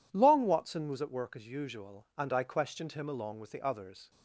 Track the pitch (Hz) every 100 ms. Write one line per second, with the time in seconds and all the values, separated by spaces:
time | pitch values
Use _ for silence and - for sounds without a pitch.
0 | _ 190 262 302 233 165 - 170 151 131
1 | 147 127 120 120 110 135 139 113 98 101
2 | - - 139 127 131 156 147 - 160 156
3 | 147 135 107 110 107 - 139 110 95 95
4 | - _